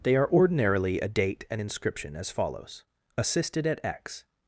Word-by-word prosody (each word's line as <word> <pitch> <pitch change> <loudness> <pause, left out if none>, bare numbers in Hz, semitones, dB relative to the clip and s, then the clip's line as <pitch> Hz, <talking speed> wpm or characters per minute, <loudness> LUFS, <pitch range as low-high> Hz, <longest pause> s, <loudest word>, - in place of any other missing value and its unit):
They 130 +1 +4
are 135 +1 +4
ordinarily 105 - +4
a - - -2
date 100 -2 -1
and 115 -1 -3
inscription 105 -7 -5
as 90 +4 -5
follows: - - -6 0.3
Assisted 160 -1 0
at 155 - -1
X... - - -7
115 Hz, 160 wpm, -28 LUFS, 95-155 Hz, 0.3 s, They